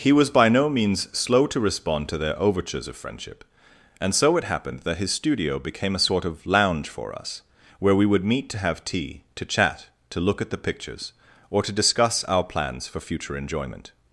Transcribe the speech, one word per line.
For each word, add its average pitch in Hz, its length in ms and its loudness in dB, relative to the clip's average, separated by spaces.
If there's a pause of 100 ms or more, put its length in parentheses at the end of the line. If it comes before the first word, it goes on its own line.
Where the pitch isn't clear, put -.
He 135 100 4
was 143 200 6
by 117 180 6
no 131 180 4
means 107 440 0
slow 127 340 2
to 147 140 -4
respond 82 500 -2
to 85 80 -4
their 76 240 -2
overtures 87 460 -2
of 62 100 -14
friendship, - 460 -14 (560)
and 95 160 -2
so 151 200 4
it 165 100 -2
happened 67 380 -6
that 85 140 -2
his 101 140 -4
studio 80 480 -2
became 80 340 -6
a 92 160 0
sort 90 160 2
of 80 180 -4
lounge 90 460 2
for 52 240 -10
us, - 300 -12 (340)
where 98 160 4
we 101 140 6
would 98 180 4
meet 127 240 0
to - 80 -8
have 92 260 -2
tea, - 380 -6 (140)
to 95 100 -10
chat, - 420 0 (240)
to 87 100 -4
look - 200 2
at - 100 -6
the - 160 -6
pictures, - 440 -8 (400)
or 101 120 2
to 107 100 -6
discuss 110 560 2
our 92 160 2
plans 67 420 -6
for 80 140 -10
future - 340 -8
enjoyment. 69 560 -8 (220)